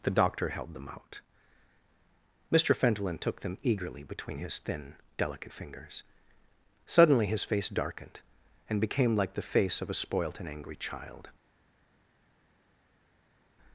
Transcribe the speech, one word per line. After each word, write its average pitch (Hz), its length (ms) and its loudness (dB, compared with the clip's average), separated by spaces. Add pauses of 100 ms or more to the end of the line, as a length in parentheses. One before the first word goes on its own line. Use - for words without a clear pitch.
The 101 80 0
doctor 92 380 2
held 73 240 -8
them 67 140 -10
out. - 340 -14 (1300)
Mister 156 240 4
Fentolin 101 460 2
took - 220 -4
them 95 200 -4
eagerly 90 420 -2
between 85 360 -8
his 85 180 -4
thin, 76 380 -6 (220)
delicate - 360 -4
fingers. - 520 -12 (840)
Suddenly 147 400 8
his 101 180 0
face 101 260 -2
darkened, - 520 -6 (480)
and 107 120 0
became 117 340 2
like 101 180 2
the 98 80 -4
face - 400 2
of 92 80 -6
a 92 100 0
spoilt 85 400 -2
and 85 100 -6
angry 76 260 -10
child. - 540 -10 (2500)